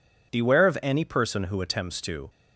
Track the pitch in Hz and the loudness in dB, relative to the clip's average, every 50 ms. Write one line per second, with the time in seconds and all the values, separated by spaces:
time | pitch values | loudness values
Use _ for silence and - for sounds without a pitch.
0 | _ _ _ _ _ _ - 117 117 123 131 156 185 190 143 - - 139 135 151 | _ _ _ _ _ _ -4 0 2 4 6 6 6 4 4 0 -2 -2 0 0
1 | 165 - - 139 117 - - 104 95 90 101 95 90 - - 107 92 87 - - | -2 -2 0 0 0 0 -2 -4 -4 -2 -4 -4 -4 -4 -4 -6 -6 -6 -8 -8
2 | - - 85 73 67 - _ _ _ _ _ | -8 -8 -8 -8 -10 -12 _ _ _ _ _